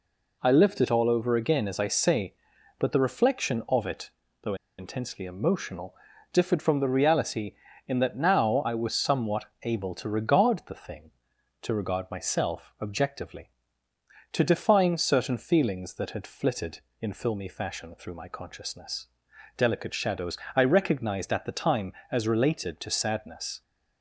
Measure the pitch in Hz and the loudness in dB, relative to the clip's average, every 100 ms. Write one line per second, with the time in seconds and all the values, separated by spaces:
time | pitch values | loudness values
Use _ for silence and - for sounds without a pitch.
0 | _ _ _ _ 127 139 202 - 127 117 | _ _ _ _ 6 8 6 4 2 4
1 | 117 117 117 117 117 151 104 95 104 - | 4 2 2 0 2 0 0 -2 0 2
2 | - 135 92 _ _ _ _ _ 131 135 | 2 2 -2 _ _ _ _ _ 0 2
3 | 131 - 254 269 - 113 - 127 98 82 | 0 4 2 2 -4 -4 0 0 0 -8
4 | - _ _ _ 110 98 _ - 92 131 | -12 _ _ _ -6 -6 _ -16 -10 -8
5 | 123 - 92 92 135 196 - 90 92 _ | -8 -8 -10 -2 0 0 -4 -10 -10 _
6 | - - _ - 180 160 - 143 131 131 | -20 -20 _ 0 2 0 2 2 2 4
7 | 143 160 - 117 104 _ - - - 127 | 4 4 0 -4 -6 _ -20 -20 -4 0
8 | 127 113 165 185 113 120 120 113 117 - | 0 2 2 4 4 2 0 -2 -2 -2
9 | - 135 113 104 - _ 117 113 95 90 | 0 0 0 -2 -6 _ -4 -2 -4 -6
10 | 110 107 110 151 233 196 - - - 73 | -2 -2 4 4 4 0 -6 -14 -12 -14
11 | - _ _ _ _ _ - 107 95 92 | -16 _ _ _ _ _ -4 -2 0 -4
12 | 92 92 - - 95 85 - _ 104 104 | -4 -6 -4 -2 -2 -4 -10 _ -8 -2
13 | 139 - 85 85 - _ _ _ _ _ | -2 -2 -12 -12 -18 _ _ _ _ _
14 | _ - _ - 151 170 - 202 180 170 | _ -20 _ -2 2 2 6 6 6 2
15 | - 135 - 123 - 165 120 92 92 - | 2 2 2 -4 2 2 2 -2 -10 -8
16 | 104 107 - - 131 - 85 - _ _ | -6 -6 -10 -4 -2 -2 -8 -10 _ _
17 | 107 90 120 104 98 - 95 - 82 82 | -8 -4 -4 -4 -8 -6 -8 -8 -14 -14
18 | - 85 87 - 87 - - - - - | -12 -10 -10 -12 -12 -10 -12 -12 -10 -10
19 | - _ _ - - - 120 104 110 - | -12 _ _ -20 -20 0 0 2 -4 -4
20 | 117 95 87 - - - 131 185 190 143 | -4 -2 -4 -6 -2 2 4 4 2 -2
21 | 110 98 - 107 - - 170 127 92 - | 0 -4 -2 -4 -4 -2 0 0 -4 -12
22 | - 127 110 113 139 160 90 80 - - | -4 -2 0 2 2 0 -6 -8 -6 -4
23 | 110 107 82 80 - - _ _ _ _ | -2 -4 -6 -12 -12 -12 _ _ _ _